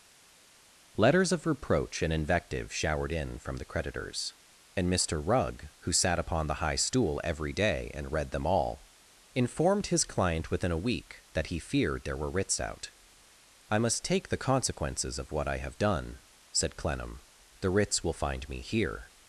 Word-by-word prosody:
Letters 185 Hz, 0 st, +7 dB
of 170 Hz, -2 st, -1 dB
reproach 155 Hz, -5 st, 0 dB
and 80 Hz, -2 st, +1 dB
invective 80 Hz, -1 st, -1 dB
showered 75 Hz, -1 st, 0 dB
in 70 Hz, -7 st, -4 dB
from 65 Hz, -1 st, -8 dB
the -, -, -10 dB
creditors; -, -, -4 dB, 0.4 s
and 90 Hz, -1 st, +2 dB
Mister 90 Hz, -3 st, +3 dB
Rugg, 75 Hz, -1 st, +1 dB
who -, -, -4 dB
sat 85 Hz, -2 st, +6 dB
upon 80 Hz, -2 st, -1 dB
the 75 Hz, -, -3 dB
high -, -, 0 dB
stool 70 Hz, -, +3 dB
every 75 Hz, -2 st, -3 dB
day 60 Hz, -2 st, +1 dB
and 75 Hz, 0 st, -8 dB
read 75 Hz, -4 st, -1 dB
them -, -, -2 dB
all, -, -, +1 dB, 0.5 s
informed 160 Hz, -, +3 dB
his 170 Hz, -3 st, +4 dB
client 85 Hz, -2 st, 0 dB
within 90 Hz, 0 st, -1 dB
a 80 Hz, -, 0 dB
week 115 Hz, +7 st, -4 dB
that -, -, -1 dB
he 85 Hz, -, -4 dB
feared 80 Hz, -, 0 dB
there 70 Hz, -2 st, -4 dB
were 75 Hz, 0 st, -4 dB
writs 95 Hz, +5 st, +1 dB
out. -, -, -7 dB, 0.8 s
'I 105 Hz, -, +4 dB
must 115 Hz, 0 st, +2 dB
take 185 Hz, +1 st, +1 dB
the -, -, -3 dB
consequences 130 Hz, -, 0 dB
of -, -, -9 dB
what 75 Hz, -1 st, -1 dB
I 70 Hz, -, 0 dB
have 65 Hz, -1 st, -9 dB
done,' 80 Hz, -13 st, 0 dB, 0.3 s
said -, -, +2 dB
Clennam. -, -, -5 dB, 0.4 s
'The 95 Hz, -, +1 dB
writs 100 Hz, +2 st, +3 dB
will -, -, +1 dB
find 70 Hz, +1 st, -4 dB
me 65 Hz, -2 st, -8 dB
here. -, -, -2 dB
80 Hz, 175 wpm, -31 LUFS, 70-105 Hz, 0.8 s, Letters